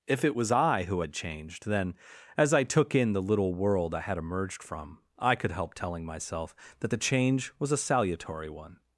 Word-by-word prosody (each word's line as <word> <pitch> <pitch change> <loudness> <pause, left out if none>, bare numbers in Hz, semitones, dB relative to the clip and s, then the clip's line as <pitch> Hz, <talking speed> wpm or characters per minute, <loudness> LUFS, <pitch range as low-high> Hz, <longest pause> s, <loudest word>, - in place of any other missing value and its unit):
If 135 +2 +2
it 150 - +3
was 120 -1 -1
I 120 - +4
who 90 -1 -2
had 80 -4 -3
changed, 80 +1 -8
then, 100 -4 -1 0.4
as 150 -1 +5
I 135 - +6
took 145 +4 +3
in 125 -5 +5
the 95 -1 0
little 95 -2 +2
world 90 -3 +1
I 85 - -2
had 95 +1 -4
emerged 90 +3 -5
from, - - -11 0.2
I - - +5
could - - -3
help - - -5
telling 85 -2 -6
myself 80 0 -7 0.3
that - - -4
the - - 0
change 130 0 +2
was 145 0 -2
a 145 - +4
salutary 85 - 0
one. 80 +3 -15
95 Hz, 205 wpm, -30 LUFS, 85-125 Hz, 0.4 s, I